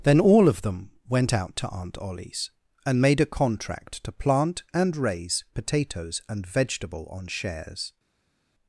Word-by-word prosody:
Then 145 +2 +8
all 195 +1 +9
of 150 - +3
them 100 -1 -6 0.2
went 125 0 +2
out 95 -6 -2
to - - -3
Aunt 90 -3 -10
Ollie's 90 -3 -7 0.3
and 130 -3 +2
made 140 +3 +6
a - - +6
contract 120 -10 -3
to - - -8
plant 145 +5 +1
and 180 -1 +2
raise 90 - -1
potatoes 105 - -3
and 100 -4 -6
vegetable 90 - -3
on 95 -1 -12
shares. - - -6
120 Hz, 150 wpm, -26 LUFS, 90-145 Hz, 0.3 s, all